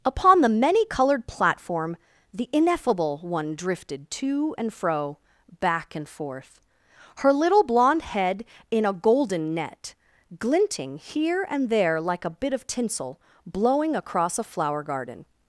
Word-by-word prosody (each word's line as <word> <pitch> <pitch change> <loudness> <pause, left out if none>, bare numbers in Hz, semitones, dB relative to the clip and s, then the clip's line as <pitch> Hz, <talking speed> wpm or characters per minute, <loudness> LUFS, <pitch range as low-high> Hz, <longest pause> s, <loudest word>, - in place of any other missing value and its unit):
Upon 370 +7 +7
the 240 - +6
many 285 - +4
colored 270 - +1
platform 170 -2 -1 0.4
the 240 +4 -6
ineffable 250 - +1
One 165 -3 -4
drifted 155 -4 -7
to 280 +3 -2
and 225 -2 -4
fro, 150 -5 -3 0.4
back 170 -3 -1
and 150 -2 -9
forth; 135 -4 -11 0.6
her 275 - +5
little 345 +9 +5
blonde 255 +3 +4
head, 195 -4 -2 0.3
in 225 -1 +2
a 200 -2 +1
golden 195 - +1
net, 160 -3 -7 0.5
glinting 250 - 0
here 330 - -2
and 275 -4 -2
there 175 -8 +2
like 175 +1 -3
a 170 -1 -6
bit 275 +10 -4
of 265 -2 -4
tinsel 225 - -4 0.3
blowing 255 - +1
across 175 -6 -1
a 230 - -3
flower 150 -6 -3
garden. 130 -5 -8
205 Hz, 145 wpm, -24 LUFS, -, 0.6 s, Upon